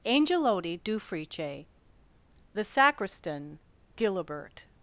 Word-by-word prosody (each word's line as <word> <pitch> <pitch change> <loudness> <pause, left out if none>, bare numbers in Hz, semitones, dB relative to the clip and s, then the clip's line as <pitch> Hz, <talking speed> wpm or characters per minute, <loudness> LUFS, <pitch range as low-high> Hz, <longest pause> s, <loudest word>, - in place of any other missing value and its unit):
Angelotti 240 - +3
DUFRICHE. 170 -7 -6 0.9
The 215 +1 -2
Sacristan 180 - +2 0.4
GILIBERT. 175 -9 -4
195 Hz, 60 wpm, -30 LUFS, 155-230 Hz, 0.9 s, Angelotti